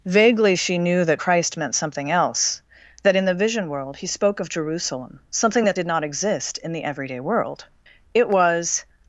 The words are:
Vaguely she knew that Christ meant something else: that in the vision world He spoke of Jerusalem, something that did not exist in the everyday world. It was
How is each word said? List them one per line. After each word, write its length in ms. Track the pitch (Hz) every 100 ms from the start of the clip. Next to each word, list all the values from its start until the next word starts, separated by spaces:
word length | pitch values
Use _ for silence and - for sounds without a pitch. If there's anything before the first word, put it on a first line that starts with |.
| 185
Vaguely 480 | 196 226 226 214
she 240 | 180 - 175
knew 260 | 175 180
that 140 | 165 147
Christ 400 | - 175 160 170
meant 180 | 147
something 340 | - 156 143 139
else: 520 | 175 135 117 - - _ - - -
that 140 | 202 185
in 80 |
the 100 | 190
vision 340 | 180 214 226 170
world 280 | 143 135 139
He 100 | 180
spoke 320 | - 202 202
of 100 | 165
Jerusalem, 720 | 170 156 165 - 131 127 - _
something 360 | - 226 233
that 140 | 208
did 120 | 185 170
not 160 | 165
exist 540 | 151 147 202 156 - -
in 160 | 170
the 100 | 165
everyday 380 | 147 143 135 123
world. 420 | 143 226 123 - - _ _ _ _
It 160 | - 160
was 540 | 196 175 170 170 - - _